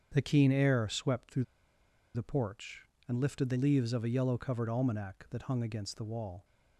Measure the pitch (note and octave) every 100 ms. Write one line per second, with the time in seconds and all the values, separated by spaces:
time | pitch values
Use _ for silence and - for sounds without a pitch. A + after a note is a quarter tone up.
0 | _ C#3+ - D3 C#3 C3+ C#3 B2+ G#2+ -
1 | - B2 - C3+ B2 _ _ _ _ _
2 | _ A#2+ - D3 G#2+ G#2+ - - - _
3 | - A#2+ C#3 - C3 B2 C#3+ C#3 A#2 B2
4 | A#2 B2+ B2+ A#2+ - A#2 A2+ A#2 C3 G#2+
5 | G2 - - A#2+ - B2+ A2+ A2 G2 -
6 | A2 A2+ G#2 F#2 _ _ _